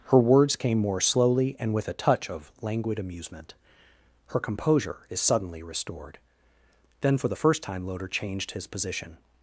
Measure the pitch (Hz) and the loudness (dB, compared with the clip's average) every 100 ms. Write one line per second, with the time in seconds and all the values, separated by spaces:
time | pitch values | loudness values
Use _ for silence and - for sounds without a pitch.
0 | - 131 117 135 143 - 123 110 104 95 | 6 6 8 6 6 2 0 2 0 0
1 | - 127 123 123 131 - 110 107 - - | 0 4 4 2 0 -2 -2 -2 -4 -2
2 | - 123 - 82 - _ 110 113 110 104 | 2 2 -2 -10 -12 _ -6 -4 -4 -4
3 | 92 85 82 80 78 - _ _ _ _ | -6 -10 -12 -14 -16 -20 _ _ _ _
4 | _ _ _ 120 - 104 156 156 - - | _ _ _ -4 -2 -4 2 2 2 -10
5 | _ 92 - 117 92 82 82 - - 82 | _ -4 2 2 0 -10 -10 -8 -8 -10
6 | 71 - _ _ _ _ _ _ _ _ | -14 -18 _ _ _ _ _ _ _ _
7 | 139 139 123 101 156 156 - 92 92 92 | 0 2 0 2 2 2 -4 -8 -6 -6
8 | 92 - 101 95 - 101 - 98 92 90 | -6 -6 -6 -6 -6 -8 -10 -6 -6 -6
9 | 87 82 _ _ | -10 -18 _ _